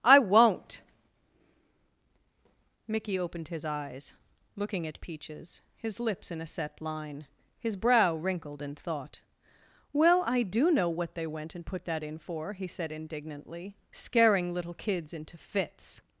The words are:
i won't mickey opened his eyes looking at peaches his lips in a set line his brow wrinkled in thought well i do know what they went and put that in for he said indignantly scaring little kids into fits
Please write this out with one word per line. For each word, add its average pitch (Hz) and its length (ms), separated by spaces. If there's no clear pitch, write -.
i 269 160
won't 214 640
mickey 214 320
opened 170 300
his 165 140
eyes 147 500
looking 196 320
at 156 140
peaches 156 600
his 226 220
lips 226 320
in 160 100
a 160 60
set - 340
line 156 460
his 220 160
brow 208 400
wrinkled 156 460
in 143 140
thought 151 460
well 339 320
i 247 180
do 226 280
know 190 180
what 170 260
they 165 120
went 156 280
and 175 100
put - 200
that 160 180
in 151 140
for 165 360
he 185 140
said 165 240
indignantly 156 840
scaring 202 600
little 175 200
kids 175 400
into 160 240
fits - 640